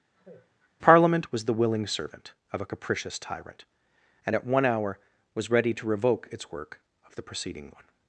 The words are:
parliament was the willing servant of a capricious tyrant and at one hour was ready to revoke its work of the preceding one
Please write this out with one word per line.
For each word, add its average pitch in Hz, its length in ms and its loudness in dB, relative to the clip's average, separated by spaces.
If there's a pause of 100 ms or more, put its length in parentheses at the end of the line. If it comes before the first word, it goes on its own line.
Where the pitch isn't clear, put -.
(800)
parliament 170 500 6
was 110 140 -4
the 120 80 0
willing 110 320 0
servant - 480 -10 (180)
of 90 80 -6
a 95 60 -6
capricious - 540 -6
tyrant 82 460 -14 (600)
and 104 100 0
at 110 120 -2
one 135 180 2
hour 110 340 0 (360)
was 107 160 -4
ready 117 240 4
to - 120 -8
revoke 110 460 0
its - 180 -14
work 76 300 -14 (260)
of - 100 -20
the 90 60 -10
preceding 80 500 -10
one - 120 -20 (240)